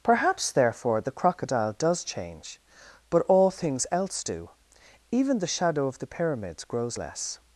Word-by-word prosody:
Perhaps, 335 Hz, +11 st, +3 dB
therefore, 115 Hz, -1 st, +2 dB
the 135 Hz, -, -5 dB
crocodile 130 Hz, -10 st, 0 dB
does 170 Hz, -, +1 dB
change, 85 Hz, -, -9 dB, 0.5 s
but 170 Hz, -, +4 dB
all 190 Hz, 0 st, +7 dB
things 150 Hz, -9 st, -2 dB
else 185 Hz, +2 st, -1 dB
do: 85 Hz, 0 st, -7 dB, 0.6 s
even 265 Hz, +1 st, +2 dB
the 175 Hz, -, -2 dB
shadow 165 Hz, -5 st, +1 dB
of 130 Hz, 0 st, -7 dB
the -, -, -9 dB
pyramids 115 Hz, -, -4 dB
grows 120 Hz, 0 st, -4 dB
less. -, -, -6 dB
160 Hz, 150 wpm, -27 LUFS, 120-185 Hz, 0.6 s, all